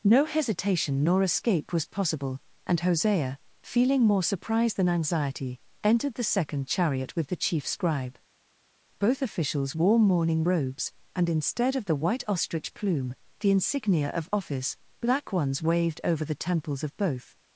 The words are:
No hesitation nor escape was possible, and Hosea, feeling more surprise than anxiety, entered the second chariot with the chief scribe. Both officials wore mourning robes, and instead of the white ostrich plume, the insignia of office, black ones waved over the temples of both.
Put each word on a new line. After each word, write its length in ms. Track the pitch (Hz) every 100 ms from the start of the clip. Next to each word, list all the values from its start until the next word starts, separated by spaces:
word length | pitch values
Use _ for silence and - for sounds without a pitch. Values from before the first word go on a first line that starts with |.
No 220 | 196 240
hesitation 760 | 302 311 254 190 196 180 - 135
nor 180 | 151 190
escape 500 | 190 - 240 175 -
was 140 | 170
possible, 560 | - - 185 151 135 135 - -
and 140 | - 165
Hosea, 580 | 175 165 214 196 131 139 - -
feeling 400 | - 240 254 277
more 220 | 220 202
surprise 500 | 180 185 - 226 233
than 160 | - 180
anxiety, 720 | 175 160 165 143 - 131 123 - _
entered 320 | 208 226 285
the 80 | 240
second 440 | 226 202 156 143 135
chariot 480 | - 165 131 127
with 120 | - 151
the 80 |
chief 320 | - - 160 -
scribe. 500 | - 175 147 127 - _ _ _ _ _ _ _ _
Both 240 | 208 269
officials 560 | 247 - 151 147 139 156
wore 240 | 175 233
mourning 460 | 208 180 165 160
robes, 500 | 165 180 131 131 - - -
and 160 | - 170
instead 440 | 160 - - 254
of 120 | 262 202
the 80 |
white 280 | 147 160 254 -
ostrich 480 | 185 - 165 -
plume, 400 | - 202 156 127 123 - _
the 120 | 202
insignia 600 | 196 - 285 - 170 143
of 180 | - 156
office, 460 | 208 - 135 127 - - _
black 320 | 233 269 -
ones 300 | 185 135 135
waved 360 | 165 170 170 156
over 200 | 175 156
the 100 | 151
temples 480 | 151 - 170 151 139
of 120 | 147 -
both. 360 | 196 127 - _ _